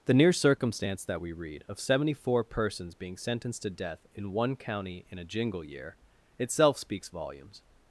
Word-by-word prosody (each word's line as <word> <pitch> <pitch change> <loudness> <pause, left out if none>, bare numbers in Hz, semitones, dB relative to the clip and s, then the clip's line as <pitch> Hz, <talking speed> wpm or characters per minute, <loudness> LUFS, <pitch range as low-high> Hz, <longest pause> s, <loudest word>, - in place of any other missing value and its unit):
The 130 - +6
near 165 +7 +10
circumstance 120 - +2
that 85 - -4
we 85 -1 -7
read 80 -3 -11
of 100 0 -11
seventy 150 +3 +3
four 125 -4 +1
persons 105 -7 -3
being 90 -1 -11
sentenced 120 +1 -4
to 105 - -3
death 90 - -8
in 100 -1 -8
one 120 +6 +1
county 100 -7 -7
in 90 - -12
a - - -10
jingle 100 0 -3
year, 70 -2 -13 0.4
itself 140 +4 +5
speaks 100 -3 -7
volumes. 70 0 -11
105 Hz, 180 wpm, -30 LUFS, 90-125 Hz, 0.4 s, near